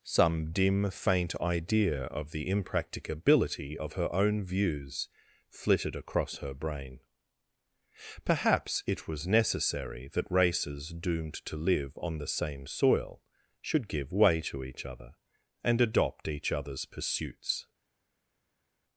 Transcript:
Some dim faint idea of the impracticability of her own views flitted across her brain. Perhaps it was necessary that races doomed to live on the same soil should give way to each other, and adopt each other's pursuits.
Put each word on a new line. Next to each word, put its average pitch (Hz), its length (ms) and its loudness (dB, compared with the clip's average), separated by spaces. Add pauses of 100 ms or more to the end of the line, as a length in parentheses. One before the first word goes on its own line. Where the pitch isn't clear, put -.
Some 82 480 2
dim 98 400 4
faint 92 520 0
idea 87 600 2
of 76 280 -6
the 76 160 -4
impracticability 82 1300 0
of 76 180 -6
her 90 200 0
own 104 300 2
views 90 640 -2 (420)
flitted 82 460 0
across 73 420 -2
her 69 160 -6
brain. 69 460 -6 (1200)
Perhaps - 600 0
it - 220 -2
was 76 180 -4
necessary 71 880 0
that - 160 0
races 85 640 0
doomed 82 400 -2 (120)
to - 100 -6
live 76 400 2
on 80 240 -4
the 73 80 -6
same 69 400 -4
soil 71 540 2 (380)
should 131 280 -2
give 71 240 -4
way 92 280 6
to 67 240 -6
each 65 220 -10
other, 58 300 -12 (480)
and 120 180 2
adopt 110 460 2
each 76 240 -4
other's 71 340 -4
pursuits. - 800 -6 (1300)